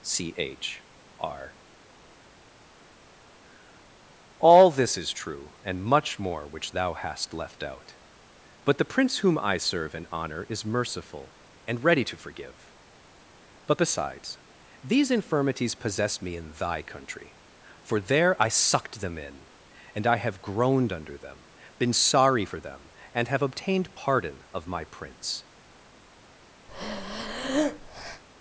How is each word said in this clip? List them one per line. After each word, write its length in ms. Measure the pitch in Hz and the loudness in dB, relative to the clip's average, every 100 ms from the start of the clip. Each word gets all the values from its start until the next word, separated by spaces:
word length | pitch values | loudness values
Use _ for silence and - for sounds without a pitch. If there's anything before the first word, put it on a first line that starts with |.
C 320 | - - 87 - | -4 -2 -2 -4
H 460 | 69 67 - - - - - - | -6 -6 -10 -10 -18 -20 -20 -8
R. 380 | 78 71 67 - - - - - - - - - - - - - - - - - - - - - - - - - - - - - | -8 -8 -14 -16 -20 -20 -20 -20 -20 -20 -20 -20 -20 -20 -20 -20 -20 -20 -20 -20 -20 -20 -20 -20 -20 -20 -20 -20 -20 -20 -20 4
All 320 | 160 175 185 | 10 12 12
this 260 | 135 120 - | 8 2 0
is 140 | 82 | -6
true, 420 | - - 71 73 - | -8 -8 -10 -12 -12
and 200 | 98 92 | -8 -6
much 340 | 104 143 - - | 2 2 2 -6
more 300 | 95 80 73 | -4 -6 -8
which 240 | 78 - | -12 -8
thou 240 | 90 90 | -4 -2
hast 380 | 80 87 73 - | -4 -8 -8 -8
left 280 | 82 76 - | -8 -10 -8
out; 360 | 71 67 - - - - - - - - | -10 -10 -18 -20 -20 -20 -20 -20 -20 -4
but 140 | - 143 | -2 0
the 60 | |
Prince 340 | 151 - 262 - | 0 2 2 4
whom 180 | 196 151 | 2 2
I 200 | 101 90 | 0 0
serve 360 | - 90 78 | 0 -2 -4
and 140 | 80 85 | -8 -8
honor 340 | 82 80 78 - | -8 -6 -8 -8
is 160 | 110 | -8
merciful, 680 | 107 120 120 - - 73 67 - - - - | -2 -2 -2 -8 -12 -14 -16 -20 -20 -16 -8
and 160 | 120 | 0
ready 200 | 147 160 | 2 4
to 120 | 110 - | 2 -6
forgive; 560 | 76 - 65 - - - - - - - - - - - - | -14 -14 -16 -18 -20 -20 -20 -20 -20 -20 -20 -20 -20 -18 -2
but 100 | 151 | 0
besides, 640 | 165 - 71 64 - - - - - - | 2 0 -4 -8 -14 -16 -20 -20 -20 -16
these 280 | 131 254 262 | 0 2 4
infirmities 640 | 240 - 151 139 127 120 | 2 2 0 2 0 -2
possess 440 | - 113 95 104 - | -2 -4 0 -2 -2
me 160 | 90 | -6
in 180 | 85 80 | -8 -10
thy 280 | 78 87 80 | -6 -4 -4
Country, 580 | - 73 69 - - - - - - - | -6 -14 -14 -14 -16 -20 -20 -20 -20 -20
for 200 | - 107 | -2 -2
there 420 | 95 139 175 185 | 2 4 4 4
I 80 | 113 | 2
sucked 520 | - - 131 - 107 | 4 2 2 -2 -6
them 180 | 95 80 | -6 -6
in, 260 | 71 67 - - - - - | -10 -14 -20 -20 -20 -20 -12
and 140 | 107 110 | -2 2
I 100 | 117 | 2
have 240 | 117 95 | 0 -6
groaned 500 | - 101 127 131 120 | -6 0 2 4 2
under 280 | 85 67 71 | -2 -8 -14
them, 320 | 69 - - - - - | -14 -18 -20 -20 -20 -2
been 160 | 123 | 0
sorry 520 | 113 - 143 135 123 | 2 4 6 6 4
for 180 | 92 82 | -2 -6
them, 320 | 76 69 - - - | -12 -16 -20 -20 -6
and 140 | 120 120 | -4 0
have 120 | 135 | 0
obtained 560 | 139 - - 190 185 | 0 -2 -2 -2 -2
Pardon 500 | - - 131 80 67 - | -6 0 0 0 -10 -10
of 140 | 92 87 | -8 -6
my 160 | 87 | -6
Prince. 600 | 80 - 69 64 - - - - - - - - - - - - - - - - 214 208 190 214 220 233 269 269 294 - - - - - - - | -8 -12 -16 -12 -10 -10 -12 -20 -20 -20 -20 -20 -20 -20 -20 -20 -20 -20 -20 -14 -10 -10 -10 -10 -10 -8 -2 0 0 -2 -16 -16 -16 -16 -20 -20